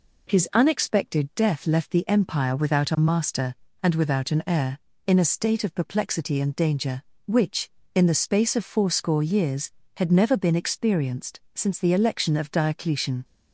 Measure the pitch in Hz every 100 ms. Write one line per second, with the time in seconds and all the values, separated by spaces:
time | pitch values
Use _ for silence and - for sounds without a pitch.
0 | _ _ - 190 - 220 277 311 - -
1 | - 151 143 - 220 156 165 160 - 175
2 | 180 208 190 151 131 131 151 143 147 156
3 | 156 170 156 - 127 - - _ 180 160
4 | 151 135 131 156 - 165 131 143 _ _
5 | - 185 175 - 220 220 196 - 165 208
6 | 202 - - 139 143 143 160 147 139 131
7 | - - - 233 196 - - _ _ 185
8 | 175 156 - 202 220 247 - - 196 -
9 | - 151 156 208 156 135 - - - -
10 | 170 180 214 254 175 165 - - 226 185
11 | 131 131 - - - - 202 180 175 185
12 | 226 - - 151 151 170 156 156 165 143
13 | - 127 - _ _